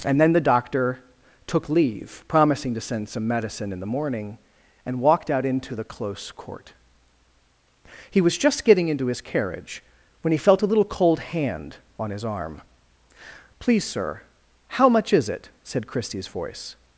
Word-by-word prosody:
And 140 +1 +2
then 160 +1 +7
the 175 - +5
doctor 125 -1 +1 0.4
took 165 -4 -1
leave, 150 - -1
promising 150 -5 +3
to 115 - -6
send 110 -1 -6
some 110 +1 -5
medicine 110 -3 -4
in 90 - -9
the 95 - -9
morning, 115 -4 -5 0.5
and 125 0 -5
walked 155 +4 +4
out 135 -3 0
into 130 0 -3
the 110 - -6
close 105 -3 -9
court. - - -15 1.4
He 195 - +4
was 170 -1 +3
just 285 +4 +2
getting 185 -7 +7
into 140 -4 -1
his 125 -1 -3
carriage, - - -5 0.4
when 165 - -1
he - - +4
felt 195 +6 +5
a - - +4
little 210 -1 +4
cold 170 -5 +2
hand 130 - -5 0.2
on 110 -2 -5
his 100 +3 -8
arm. 85 -9 -7 1.0
"Please, 230 -5 +2
sir, - - -5 0.5
how 265 +1 +6
much 225 -1 +2
is - - +4
it?" - - -8
said - - -5
Christie's - - -6
voice. - - -9
135 Hz, 165 wpm, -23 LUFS, 115-170 Hz, 1.4 s, then